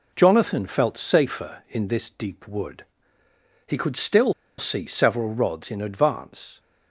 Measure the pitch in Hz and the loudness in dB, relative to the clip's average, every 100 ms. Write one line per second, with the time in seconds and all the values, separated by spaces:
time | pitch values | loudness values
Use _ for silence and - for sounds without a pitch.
0 | _ - 180 220 - 143 98 - 117 - | _ 4 6 6 2 -2 -2 0 0 -2
1 | - 170 135 - 78 - _ 113 101 113 | 2 2 2 -4 -10 -14 _ -6 -2 -4
2 | - - 104 87 - 104 80 64 - _ | -6 -8 -8 -8 -10 -8 -8 -12 -20 _
3 | _ _ _ _ _ _ _ 139 160 123 | _ _ _ _ _ _ _ -4 -4 -4
4 | - 208 254 - _ - - 110 - - | 2 2 2 -2 _ -10 -6 -6 -6 2
5 | 120 113 113 113 107 80 - 104 104 101 | 2 2 -4 0 -2 -2 -8 -6 -6 0
6 | 147 82 - - - - _ _ _ | 0 0 -12 -18 -20 -20 _ _ _